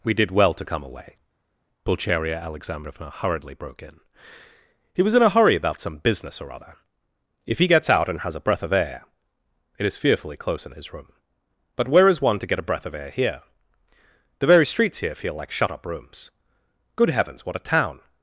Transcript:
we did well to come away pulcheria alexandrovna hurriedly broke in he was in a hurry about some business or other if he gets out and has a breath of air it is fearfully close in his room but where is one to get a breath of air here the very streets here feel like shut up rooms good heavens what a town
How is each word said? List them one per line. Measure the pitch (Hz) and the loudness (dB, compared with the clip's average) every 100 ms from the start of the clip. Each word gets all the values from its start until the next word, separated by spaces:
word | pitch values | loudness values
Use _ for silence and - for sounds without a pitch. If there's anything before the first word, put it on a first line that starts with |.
we | 117 | -2
did | 104 98 | 0 2
well | 95 98 | 4 2
to | 82 | 2
come | - 78 | -8 -8
away | 67 64 - _ _ _ _ _ _ _ | -8 -16 -18 _ _ _ _ _ _ _
pulcheria | - 90 - 85 80 80 | -4 -2 0 -2 -2 -4
alexandrovna | 82 78 - 78 73 - 78 | -8 -10 -10 -10 -10 -14 -16
hurriedly | - 98 82 71 | -6 -4 -4 -6
broke | 69 71 69 | -14 -14 -14
in | 76 78 _ _ - - - _ _ _ _ | -20 -20 _ _ -20 -20 -20 _ _ _ _
he | - | 0
was | 190 | 2
in | 240 | 6
a | 226 | 6
hurry | 202 208 87 | 6 4 4
about | 80 73 | 0 -4
some | - 76 | -8 -2
business | 113 107 - - | -2 -2 -6 -12
or | 69 | -12
other | 64 - - _ _ _ _ _ _ | -12 -16 -20 _ _ _ _ _ _
if | - 113 | -6 0
he | 175 | 4
gets | 165 - | 4 4
out | 92 82 | 2 2
and | 82 | -2
has | 92 | -6
a | 76 | -4
breath | 107 101 | -2 -2
of | 98 | 2
air | 95 76 64 - _ _ _ _ _ _ _ | 0 0 -6 -16 _ _ _ _ _ _ _
it | |
is | 101 - | -4 0
fearfully | 147 113 78 73 | 0 0 -2 -8
close | - 80 | -6 -6
in | - | -8
his | 78 - | -16 -16
room | 78 69 _ _ _ _ _ _ | -16 -18 _ _ _ _ _ _
but | - 120 | -6 4
where | 160 190 | 6 6
is | 165 | 4
one | 135 104 | 2 0
to | - | -2
get | 92 | -4
a | 87 | -2
breath | 80 | -4
of | - | -4
air | 76 71 | -10 -8
here | - 120 - _ _ _ _ _ _ _ _ _ _ | -2 -2 -4 _ _ _ _ _ _ _ _ _ _
the | 135 | 6
very | 175 | 6
streets | 151 - 220 - | 6 0 -2 -2
here | 82 | -8
feel | 73 90 | -6 -8
like | 76 76 | -8 -10
shut | - 101 | -2 -2
up | - | -2
rooms | - 80 58 - - _ _ _ _ _ _ | -8 -10 -10 -16 -16 _ _ _ _ _ _
good | - 226 | 0 2
heavens | 123 90 67 | 2 -2 -4
what | - 87 | -8 -8
a | |
town | - 160 104 67 _ _ | -2 0 0 -8 _ _